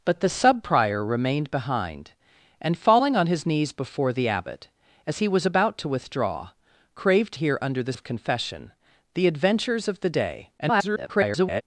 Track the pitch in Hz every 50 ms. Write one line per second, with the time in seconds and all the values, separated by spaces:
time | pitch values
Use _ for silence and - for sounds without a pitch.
0 | _ - 170 - - 180 - - - 254 269 233 - - 170 131 113 104 104 104
1 | 104 104 117 120 127 131 139 147 151 - - 139 113 139 131 113 95 85 76 71
2 | 73 - _ _ _ _ _ _ _ _ _ _ - 156 170 - - 220 220 240
3 | 269 285 269 202 170 165 175 151 - 170 156 151 151 143 - - 131 - - -
4 | 139 131 120 131 127 113 104 92 87 67 62 - - _ _ _ _ _ _ _
5 | _ - 151 - 214 208 185 185 156 185 175 185 202 233 208 - - 151 135 127
6 | - - - 139 117 98 82 71 85 92 _ _ _ _ _ _ _ _ _ -
7 | - 196 185 202 226 - - 127 160 147 139 - 123 135 131 127 120 131 120 -
8 | _ - 127 113 _ - 127 117 - - - 76 - - _ _ _ _ _ _
9 | _ _ _ 175 180 175 160 143 160 190 220 214 - 254 233 226 - 214 196 _
10 | - 180 143 147 107 85 69 57 - _ _ _ - 156 226 202 196 202 208 -
11 | - - - 208 190 208 208 156 185 180 180 214 -